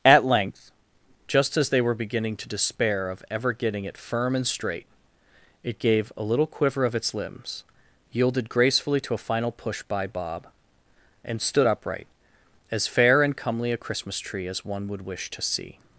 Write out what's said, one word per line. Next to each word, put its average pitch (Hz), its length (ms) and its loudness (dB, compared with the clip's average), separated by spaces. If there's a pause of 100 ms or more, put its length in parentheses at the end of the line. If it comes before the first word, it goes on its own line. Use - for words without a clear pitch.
At 135 220 10
length, 110 480 0 (540)
just 139 300 2
as 147 120 2
they 131 100 2
were 120 140 0
beginning 110 440 -4
to - 100 -12
despair 101 600 -2
of 92 220 -8
ever 117 240 -2
getting 104 320 -2
it 90 140 -10
firm 123 360 -2
and 127 120 -2
straight, - 400 -6 (760)
it 117 160 -6
gave 110 380 4
a 110 60 -4
little 123 240 2
quiver 135 360 0
of 120 120 0
its - 180 -4
limbs, - 500 -10 (480)
yielded 123 380 0
gracefully 135 520 2
to - 120 -4
a 107 60 -2
final 117 320 -2
push - 320 -8
by 98 240 -4
Bob, 87 400 -8 (760)
and 113 160 -6
stood 135 280 2
upright, 95 420 -2 (640)
as 110 160 -2
fair 127 340 6
and 143 140 0
comely 120 380 -2
a 113 40 -4
Christmas - 420 -8
tree 95 280 -8
as 92 160 -6
one 101 240 -6
would 98 180 -8
wish 92 260 -8
to - 100 -10
see. - 380 -6 (180)